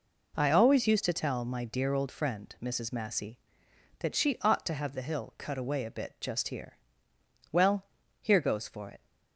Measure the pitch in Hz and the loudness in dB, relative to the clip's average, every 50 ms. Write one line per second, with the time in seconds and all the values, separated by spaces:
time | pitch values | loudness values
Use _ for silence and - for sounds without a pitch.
0 | _ _ _ _ _ _ - - 160 - 147 175 220 262 285 262 - 220 220 202 | _ _ _ _ _ _ -2 0 2 4 6 6 8 8 6 6 6 4 2 2
1 | - - 165 - - 147 131 123 120 120 127 123 120 113 - 127 131 139 139 139 | 2 -2 -2 0 -2 -2 -2 -2 -2 -2 -4 -4 -4 -4 -2 -2 0 0 0 0
2 | 139 127 - - 151 135 113 101 101 - - _ 123 123 120 - 117 - 127 117 | -2 -2 -2 -2 -2 -2 -2 -4 -10 -14 -14 _ -6 -6 -4 -4 -6 -4 -4 -6
3 | 110 107 - - 104 107 117 _ _ _ _ _ _ _ _ _ _ _ - _ | -6 -4 -6 -8 -8 -8 -12 _ _ _ _ _ _ _ _ _ _ _ -10 _
4 | - 156 - - - 294 254 - - - 214 - - - 160 135 147 139 139 135 | -4 -2 -2 0 0 0 -2 2 2 2 2 2 0 -6 -4 -4 -4 -4 -6 -6
5 | 123 143 160 131 110 120 _ - - - 139 131 127 123 147 139 117 113 - 113 | -6 -4 -4 -4 -4 -8 _ -12 -8 -6 -6 -4 -4 -4 -2 -4 -4 -6 -6 -6
6 | 98 - - _ - 127 113 120 - - 131 95 62 - _ _ _ _ _ _ | -8 -8 -8 _ -8 -6 -6 -6 -6 -6 -6 -8 -10 -12 _ _ _ _ _ _
7 | _ _ _ _ _ _ _ _ _ _ - 170 185 196 202 196 - _ _ _ | _ _ _ _ _ _ _ _ _ _ 2 4 4 4 4 0 -4 _ _ _
8 | _ _ _ _ _ - 208 175 131 143 113 107 - - - 104 101 101 95 - | _ _ _ _ _ 4 4 4 4 2 0 0 -4 -8 -10 -10 -10 -10 -12 -18
9 | _ _ _ _ _ _ _ | _ _ _ _ _ _ _